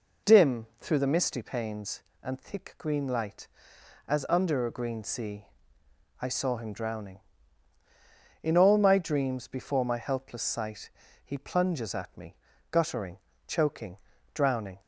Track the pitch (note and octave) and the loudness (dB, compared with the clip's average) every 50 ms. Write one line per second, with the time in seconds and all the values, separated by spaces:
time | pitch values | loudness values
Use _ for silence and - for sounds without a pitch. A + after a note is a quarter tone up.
0 | _ _ _ _ _ - A3 G#3 E3 C#3 B2 A#2 A2+ - _ _ - - D#3+ C#3 | _ _ _ _ _ 8 10 10 10 6 2 -2 -6 -12 _ _ -2 0 0 2
1 | C3+ C3+ D3 F3 - - - B2+ G#2+ - - B2 A2+ A2 G#2+ G#2 G#2 - - - | 2 2 2 0 0 -2 -4 -8 -8 -4 -6 -4 -4 -4 -6 -8 -8 -10 -12 -14
2 | _ _ _ _ - B2+ C3 - _ - - F#3+ _ - - _ - D#3 D3+ D3 | _ _ _ _ -8 -8 -8 -8 _ -10 -10 -10 _ -14 -20 _ -4 -2 -2 -2
3 | C#3+ C3 B2 A#2+ A2 G#2 - - - _ _ _ - - - - - - - - | -2 -2 -2 -2 -2 -4 -8 -16 -20 _ _ _ -20 -20 -20 -20 -20 -20 -20 -20
4 | _ - C#3 D3+ C#3+ - E3+ F3+ F#3+ E3+ D3+ C3 A#2+ A#2 A#2 - B2 A#2+ A#2 A2+ | _ -2 -2 -2 0 0 2 2 2 2 0 0 0 -2 -4 -4 -4 -4 -4 -6
5 | G#2 - - - A2+ G#2 G#2 G2+ G2+ _ _ _ _ _ _ _ _ _ _ _ | -8 -8 -8 -6 -6 -6 -6 -10 -14 _ _ _ _ _ _ _ _ _ _ _
6 | _ _ _ _ - C3 - - - C3 B2 A2+ A#2 A2 G#2 - A2+ A2+ A2+ A2 | _ _ _ _ -6 -6 -4 -2 -2 -2 -2 -2 -4 -8 -6 -4 -4 -4 -4 -6
7 | G#2 G2 F#2 G2 _ _ _ _ - _ _ _ _ _ _ _ _ _ _ _ | -8 -12 -14 -16 _ _ _ _ -20 _ _ _ _ _ _ _ _ _ _ _
8 | - - - _ - - - _ - E3 E3 F3 F#3 G3 G#3 G#3+ G3+ F#3+ G3 G3 | -20 -20 -20 _ -20 -20 -20 _ -2 2 4 6 8 8 6 6 6 6 4 4
9 | E3+ - D3+ C#3+ C3+ C3 B2+ B2+ - - - C3 - - C#3+ C3+ B2 B2 A#2+ A#2 | 2 0 0 0 0 0 -2 -4 -6 -8 -8 -10 -6 -2 0 0 0 0 -2 -2
10 | - - C3+ C3 - - - A2+ - - - B2+ A2 G#2+ G#2+ - - - _ _ | -2 -2 -2 -2 -4 -10 -10 -6 -6 -4 -4 -4 -4 -6 -6 -12 -16 -20 _ _
11 | - - - _ _ - D3 C3+ _ - - F3+ F3+ F#3 F3 C3 A#2 G2 - G2+ | -20 -20 -20 _ _ -10 -10 -10 _ -2 0 0 0 0 0 -4 -4 -4 -6 -6
12 | F2+ - _ - F2 E2+ - _ _ _ _ _ _ _ - E3+ D#3 - - A#2+ | -8 -8 _ -14 -14 -14 -16 _ _ _ _ _ _ _ 0 2 2 2 -4 -6
13 | G2 F#2 E2+ - _ _ _ _ _ - - - D#3 D3 - - A#2 F#2 F#2 - | -6 -6 -10 -14 _ _ _ _ _ -6 0 0 0 0 0 -6 -12 -12 -12 -16
14 | _ _ _ _ _ _ _ - C#3+ C3+ B2+ A#2 G#2+ G2 F#2 G2 _ | _ _ _ _ _ _ _ 0 0 2 2 0 -4 -8 -12 -12 _